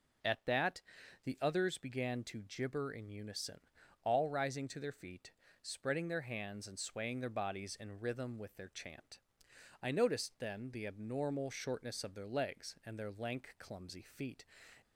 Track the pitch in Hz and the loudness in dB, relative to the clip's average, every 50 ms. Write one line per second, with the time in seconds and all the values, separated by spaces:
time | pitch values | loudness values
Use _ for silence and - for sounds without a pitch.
0 | _ _ _ _ - 113 110 _ _ - 123 131 156 185 - - _ - - - | _ _ _ _ 2 2 2 _ _ 4 6 6 6 4 2 0 _ -16 -18 -16
1 | - - - - _ 131 131 - 135 151 156 185 185 185 - - - 135 117 131 | -16 -18 -18 -4 _ -4 0 4 2 4 4 4 2 2 0 -2 -6 -4 0 0
2 | 127 123 123 123 113 - - 113 101 104 - - 127 135 135 147 139 135 - 113 | 2 2 2 0 -2 -4 -6 -8 -8 -8 -2 0 0 0 2 0 0 0 -4 -6
3 | 107 104 101 104 104 107 101 - - - - - _ _ _ - - - - _ | -6 -6 -6 -6 -6 -6 -4 -4 -4 -4 -6 -12 _ _ _ -20 -20 -20 -20 _
4 | _ 113 117 135 156 151 143 139 139 139 131 139 135 135 - 147 139 143 - - | _ 6 8 8 6 4 2 2 2 2 2 -2 -4 -4 -4 -4 -4 -6 -6 -6
5 | - 90 90 90 - - _ _ - - - _ - - - - - 135 139 165 | -12 -12 -12 -12 -14 -18 _ _ -20 -20 -20 _ -10 -10 -10 -2 2 2 4 4
6 | 170 170 170 165 135 120 120 107 104 101 101 104 101 104 95 - - - - 110 | 4 2 0 0 0 0 -2 -2 0 -2 -4 -4 -6 -6 -6 -6 -6 -4 -2 0
7 | 110 117 123 127 127 123 110 113 101 98 98 98 98 95 - - 110 104 101 98 | 0 2 0 0 0 0 2 2 2 2 2 0 -2 -4 -6 -6 -6 -8 -6 0
8 | 113 120 120 127 127 123 120 110 104 98 - - 95 92 _ - - 92 78 76 | 0 0 2 2 0 -2 -2 -4 -6 -6 -6 -10 -10 -8 _ -8 -8 -8 -10 -12
9 | _ _ - - _ _ _ _ - - - - - - - - - 127 135 185 | _ _ -18 -18 _ _ _ _ -20 -20 -20 -20 -18 -18 -12 -2 0 2 6 6
10 | 240 240 147 - - - - _ 123 107 101 101 120 131 123 117 107 101 95 104 | 6 6 6 2 0 -4 -4 _ -4 -2 -2 -2 -4 -4 -2 -2 -2 -2 -2 -4
11 | 107 110 123 139 147 143 143 139 135 135 - - - 135 127 - - 120 - - | -4 0 2 2 2 2 2 2 0 0 -2 -2 0 0 0 0 0 -4 -4 -2
12 | - 104 92 104 98 104 120 143 131 95 - - - - - - - 117 110 110 | -4 -4 -6 -6 -6 0 2 2 2 2 0 -6 -10 -12 -12 -10 -8 -6 -4 -4
13 | 107 104 98 101 117 117 123 131 - - - _ - - 107 92 90 87 - 92 | -4 -4 -4 -2 -2 0 0 -2 -4 -8 -16 _ -10 -10 -8 -8 -8 -10 -10 -10
14 | - - - - 139 131 - - - - - - - - - - - _ _ | -12 -14 -6 -4 -4 -4 -4 -8 -16 -20 -20 -20 -20 -20 -20 -20 -20 _ _